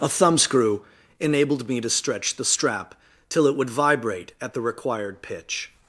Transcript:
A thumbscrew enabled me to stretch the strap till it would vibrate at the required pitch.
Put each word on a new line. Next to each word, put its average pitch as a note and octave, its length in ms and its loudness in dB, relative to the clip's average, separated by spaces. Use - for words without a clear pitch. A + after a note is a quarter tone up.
A C#3 80 -2
thumbscrew C3+ 680 4
enabled C#3+ 500 0
me B2 100 -2
to A2+ 100 -4
stretch - 460 -4
the B2 100 -8
strap G#2+ 500 -2
till E3 160 2
it C#3 100 4
would C3 140 0
vibrate A#2 720 0
at B2+ 140 -10
the B2 80 -4
required A2+ 580 -6
pitch. - 520 -10